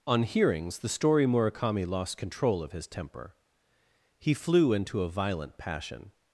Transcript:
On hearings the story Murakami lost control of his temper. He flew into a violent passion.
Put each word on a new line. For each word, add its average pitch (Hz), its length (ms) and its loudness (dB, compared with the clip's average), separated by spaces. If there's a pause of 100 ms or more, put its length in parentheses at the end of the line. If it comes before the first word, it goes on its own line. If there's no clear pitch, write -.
On 120 160 4
hearings 101 560 0
the 143 100 -6
story 151 380 4
Murakami 110 580 0
lost 92 320 -4
control 98 460 -2
of 73 100 -10
his 82 160 -10
temper. 71 480 -12 (840)
He 156 140 -2
flew 165 400 4
into 101 300 0
a 87 80 -2
violent 92 480 -4
passion. 82 540 -10 (220)